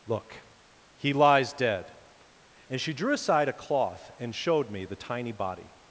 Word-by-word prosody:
Look, - - -6 0.5
he 140 0 0
lies 140 -3 +6
dead!" - - -1 0.7
and 130 0 -4
she 160 +4 -2
drew 260 - 0
aside 150 - +3
a - - -3
cloth - - -3
and 120 -1 -8
showed 150 -4 0
me 95 -2 -8
the 100 - -10
tiny 120 +2 -6
body. 95 -4 -7
130 Hz, 165 wpm, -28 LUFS, 110-145 Hz, 0.7 s, lies